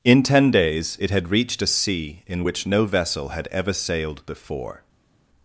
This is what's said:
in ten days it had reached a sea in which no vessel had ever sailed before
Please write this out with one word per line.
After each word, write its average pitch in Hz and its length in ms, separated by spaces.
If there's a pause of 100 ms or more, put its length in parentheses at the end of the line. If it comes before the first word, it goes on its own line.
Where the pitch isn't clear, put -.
in 127 200
ten 139 260
days 82 480
it 95 140
had 92 180
reached 113 320
a 101 60
sea 82 580
in 90 200
which 87 260
no 101 180
vessel 85 440
had 80 180
ever 92 260
sailed 80 520
before 65 580 (600)